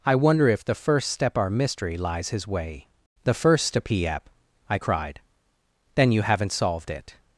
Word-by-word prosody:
I 135 -1 +5
wonder 150 0 +5
if 105 -4 0
the - - -1
first 145 -4 +1
step 125 -4 -1
our 95 - +1
mystery 105 -7 -2
lies 85 0 -4
his 105 -3 -5
way."" 80 -7 -7 0.4
The - - +2
first 160 -3 +4
step!" 90 -11 -2 0.4
I - - 0
cried." 75 -3 -3 0.7
Then 130 -3 +6
you 110 -1 +3
haven't 105 -2 0
solved 85 -2 -2
it? - - -11
105 Hz, 170 wpm, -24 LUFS, 85-130 Hz, 0.7 s, Then